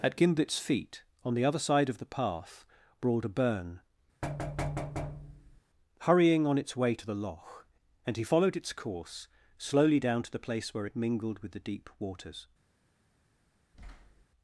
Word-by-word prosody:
At - - +2
Gimblet's 170 -3 +4
feet, - - -2 0.2
on 125 -1 -1
the 120 +2 +2
other 145 +3 +3
side 145 -2 +4
of 130 -5 -4
the - - -11
path, - - -5 0.4
brawled 120 -2 +1
a - - -2
burn, 100 -6 -1 2.2
hurrying 165 -2 +7
on 140 -1 +3
its 140 - -3
way 125 -2 +3
to 110 - -11
the 105 - -4
loch, 95 -5 -9 0.4
and 125 -3 -3
he 115 - -2
followed 170 - +4
its - - -5
course 85 -7 -9 0.3
slowly 145 +1 +5
down 120 -2 +1
to - - -13
the - - -6
place 115 -3 -5
where 105 -2 -4
it 105 - -9
mingled 115 -3 -2
with 105 - -11
the 100 - -11
deep 100 0 -9
waters. 95 -3 -10
120 Hz, 155 wpm, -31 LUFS, 105-145 Hz, 2.2 s, hurrying